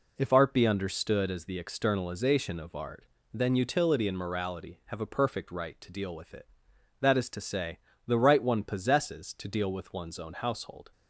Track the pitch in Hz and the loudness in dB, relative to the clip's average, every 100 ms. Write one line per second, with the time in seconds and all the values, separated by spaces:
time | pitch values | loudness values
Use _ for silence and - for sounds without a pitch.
0 | _ - 135 131 135 131 117 101 95 - | _ -4 4 6 6 6 4 4 0 -4
1 | - 104 95 90 - 90 85 - 110 101 | 0 0 0 -4 -6 -8 -8 -2 0 2
2 | 90 90 127 143 - 87 76 73 76 - | -2 -2 2 2 0 -6 -8 -8 -10 -12
3 | _ _ _ 110 123 127 123 - 170 139 | _ _ _ -2 2 2 2 2 2 4
4 | 104 92 90 90 90 87 80 - - 107 | 2 0 -4 -4 -4 -6 -12 -16 -12 -8
5 | 107 - 139 98 - 87 85 - - 98 | -4 0 0 0 -8 -8 -8 -10 -12 -8
6 | 95 80 82 - - _ _ _ _ _ | -6 -8 -12 -18 -20 _ _ _ _ _
7 | 135 131 120 - - 98 85 - _ _ | 2 2 0 -10 -6 -6 -6 -10 _ _
8 | - 117 131 147 123 113 - 98 104 143 | -2 4 6 6 4 0 0 -4 2 2
9 | - 78 - - 101 110 95 95 - 95 | 2 -12 -14 -12 -6 -2 0 -2 -6 -10
10 | 85 82 82 - 120 113 - - - _ | -8 -10 -10 -6 -4 -4 -10 -14 -20 _